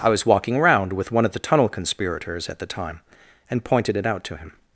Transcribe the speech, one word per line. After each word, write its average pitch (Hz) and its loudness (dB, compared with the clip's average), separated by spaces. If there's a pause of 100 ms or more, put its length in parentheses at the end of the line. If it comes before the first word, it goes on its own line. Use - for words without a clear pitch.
I 113 4
was 107 2
walking 113 4
around 127 4
with 95 -4
one 117 4
of 101 0
the 120 -8
tunnel 139 2
conspirators 85 -6
at 85 -12
the - -8
time, 82 -8 (480)
and 120 -2
pointed 117 2
it 101 -2
out 104 -4
to 85 -10
him. 76 -16 (220)